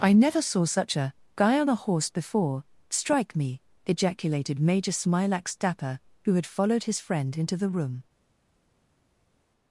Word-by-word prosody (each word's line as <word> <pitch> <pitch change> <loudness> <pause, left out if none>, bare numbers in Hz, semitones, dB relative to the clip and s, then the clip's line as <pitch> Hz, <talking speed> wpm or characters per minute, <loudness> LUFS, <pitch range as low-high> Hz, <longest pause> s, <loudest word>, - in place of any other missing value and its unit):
"I 195 0 +7
never 295 +10 +7
saw 200 - +2
such 180 +2 0
a 135 -2 -2 0.2
Guy 220 +8 +5
on 295 - +2
a 265 - +4
horse 175 -8 0
before, 155 -6 -2 0.3
strike 275 - +1
me!" 135 -4 -3 0.3
ejaculated 165 -6 -1
Major 180 +5 +2
Smilax 180 +1 0
Dapper, 140 -9 -3 0.2
who 200 -3 +3
had 175 - +1
followed 215 +3 +1
his 215 -3 -1
friend 145 -7 -3
into 165 +3 -2
the 200 +1 0
room. 135 -9 -4
180 Hz, 150 wpm, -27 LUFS, 150-205 Hz, 0.3 s, I